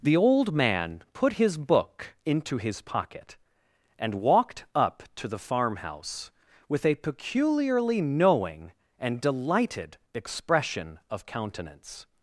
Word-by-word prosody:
The 150 +3 +5
old 260 +8 +5
man 90 - +1
put 270 0 +2
his 210 -6 +2
book 145 - +1
into 150 -3 -1
his 110 -5 -5
pocket, - - -7 0.6
and 110 -2 -3
walked 100 - +3
up - - +1
to - - -6
the - - -7
farmhouse 105 -12 -4 0.4
with 145 +2 -2
a 155 -1 +5
peculiarly 245 - 0
knowing 140 - +2 0.3
and 120 -1 -3
delighted 145 - -1 0.2
expression 80 0 -2
of - - -8
countenance. 90 -10 -10
140 Hz, 120 wpm, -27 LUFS, -, 0.6 s, The